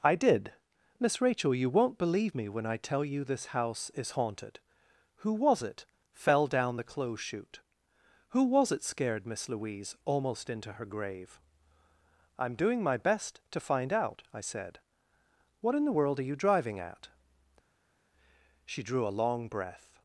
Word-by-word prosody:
"I -, -, +8 dB
did; -, -, +4 dB, 0.5 s
Miss 235 Hz, -2 st, +2 dB
Rachel, 235 Hz, -, +4 dB
you 130 Hz, +1 st, +2 dB
won't 225 Hz, -, +4 dB
believe 185 Hz, +3 st, +2 dB
me 110 Hz, -5 st, -4 dB
when 110 Hz, +2 st, -5 dB
I 115 Hz, 0 st, -1 dB
tell 140 Hz, +3 st, -1 dB
you 140 Hz, -1 st, -3 dB
this 135 Hz, -1 st, -4 dB
house 115 Hz, -2 st, -2 dB
is -, -, -5 dB
haunted. -, -, -4 dB, 0.6 s
Who 215 Hz, +2 st, -1 dB
was 265 Hz, +2 st, +5 dB
it -, -, -8 dB, 0.3 s
fell 150 Hz, 0 st, +5 dB
down 125 Hz, -2 st, +1 dB
the 120 Hz, -, -5 dB
clothes 120 Hz, -3 st, -5 dB
chute? -, -, -8 dB, 0.7 s
Who 255 Hz, +2 st, +5 dB
was 265 Hz, -2 st, +5 dB
it -, -, -2 dB
scared 115 Hz, -8 st, -2 dB
Miss 115 Hz, +1 st, -5 dB
Louise 105 Hz, -4 st, -6 dB
almost 135 Hz, -4 st, -1 dB
into 110 Hz, -3 st, -7 dB
her 115 Hz, +2 st, -10 dB
grave?" 100 Hz, -4 st, -8 dB, 1.0 s
"I'm 125 Hz, -1 st, -2 dB
doing 230 Hz, -, +2 dB
my 130 Hz, -2 st, +3 dB
best 205 Hz, -, 0 dB
to 165 Hz, -, -4 dB
find 135 Hz, -4 st, 0 dB
out," 220 Hz, -, 0 dB
I -, -, -10 dB
said. -, -, -7 dB, 0.8 s
"What 235 Hz, +3 st, +2 dB
in 295 Hz, 0 st, +3 dB
the 280 Hz, -, +2 dB
world 140 Hz, -2 st, +3 dB
are 130 Hz, -, -3 dB
you 145 Hz, -, -3 dB
driving 170 Hz, -, +3 dB
at?" 85 Hz, -2 st, -11 dB, 1.6 s
She -, -, -6 dB
drew 125 Hz, 0 st, 0 dB
a 100 Hz, -, -3 dB
long 120 Hz, +1 st, 0 dB
breath. 95 Hz, -5 st, -8 dB
130 Hz, 170 wpm, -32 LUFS, -, 1.6 s, I